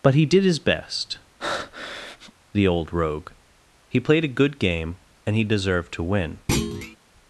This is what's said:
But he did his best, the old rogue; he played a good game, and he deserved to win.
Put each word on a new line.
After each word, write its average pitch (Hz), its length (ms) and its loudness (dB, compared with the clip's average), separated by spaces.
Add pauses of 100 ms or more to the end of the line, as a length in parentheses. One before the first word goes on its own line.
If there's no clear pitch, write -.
But 135 120 6
he 156 100 6
did 180 180 4
his 180 140 2
best, - 600 -4 (1300)
the 101 160 4
old 85 240 0
rogue; 80 400 -4 (560)
he 123 100 -2
played 156 260 2
a 131 140 -4
good 139 220 2
game, 82 360 -2 (300)
and 104 80 0
he 110 100 2
deserved 95 500 0
to - 80 -6
win. 87 360 -2 (920)